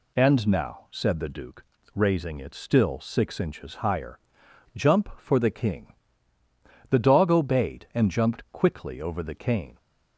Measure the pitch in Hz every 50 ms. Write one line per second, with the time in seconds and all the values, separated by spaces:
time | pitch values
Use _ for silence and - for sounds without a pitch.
0 | _ _ _ 127 127 139 147 127 101 104 95 85 71 60 - - - _ - -
1 | - 110 87 78 82 76 69 73 65 62 - - _ _ _ _ _ _ _ 98
2 | 104 98 95 87 76 82 78 71 67 69 - - - - - 135 107 80 65 73
3 | - - - 127 110 - - - 92 80 76 - - 78 - - - 104 95 82
4 | 65 58 60 _ _ _ _ _ _ _ - _ _ _ _ 101 - 143 170 208
5 | 202 - - - _ - 143 127 117 110 - - - 107 82 - - - - _
6 | _ _ _ _ _ _ _ _ _ _ _ _ _ _ _ _ _ _ - 127
7 | 107 135 135 156 190 170 170 170 147 123 131 - 104 69 65 - - _ _ 117
8 | 110 98 - 117 113 117 113 - - _ - - - 180 - - - 82 64 65
9 | 76 85 78 87 80 76 78 _ - 127 120 101 76 60 64 _ _ _ _ _
10 | _ _ _